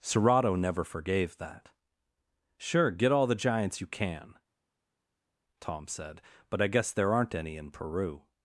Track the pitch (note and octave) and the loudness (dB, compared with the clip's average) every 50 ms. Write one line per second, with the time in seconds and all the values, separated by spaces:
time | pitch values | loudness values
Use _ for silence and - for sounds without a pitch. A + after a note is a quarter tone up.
0 | - - - A#2 G#2 A#2 B2 C3 B2 G#2+ F#2 F2+ F2+ F2+ E2+ F2+ E2 - - E2 | -6 0 2 4 6 6 6 6 4 2 0 2 0 0 0 -2 -6 -6 -8 -8
1 | D#2 F2+ F#2+ G2 F2+ E2+ - _ - D#2+ - - _ - _ _ _ _ _ _ | -4 -2 0 0 0 -2 -4 _ -14 -14 -14 -18 _ -20 _ _ _ _ _ _
2 | _ _ _ _ _ _ _ _ _ _ _ _ - - - E3+ E3+ B2 F2 F2 | _ _ _ _ _ _ _ _ _ _ _ _ -8 0 2 2 2 2 2 2
3 | A#2 C3 C#3+ C#3 C3+ A#2+ A#2+ G#2 - B2+ A#2 A2+ G#2 F#2+ - - G2 - - - | 4 4 6 4 4 2 2 0 2 0 0 2 0 -2 -4 -6 -10 -10 -4 -4
4 | G#2+ F#2 E2 D2 C2 - - _ _ _ _ _ _ _ _ _ _ _ _ _ | -4 -4 -4 -8 -12 -16 -20 _ _ _ _ _ _ _ _ _ _ _ _ _
5 | _ _ _ _ _ _ _ _ _ _ _ _ - - E2 D2+ D#2 - - - | _ _ _ _ _ _ _ _ _ _ _ _ -8 -8 -8 -8 -8 -12 -12 -10
6 | D#2 D#2 D#2 D#2+ _ - - - _ _ - F#2+ G#2 G2+ G#2 A#2+ G#2+ - - G#2+ | -10 -12 -14 -18 _ -20 -20 -20 _ _ 0 0 0 4 4 2 0 2 0 0
7 | G2 G2 A2 A#2+ A#2+ - - E2 D#2+ D#2+ D#2 D#2 D2 C#2+ - - E2 D#2 D#2+ F#2 | 2 4 4 2 2 0 -2 -6 -6 -6 -8 -10 -12 -14 -12 -10 -8 -4 -2 -2
8 | G2 E2+ D2 C#2 _ _ _ _ | -2 -2 -6 -10 _ _ _ _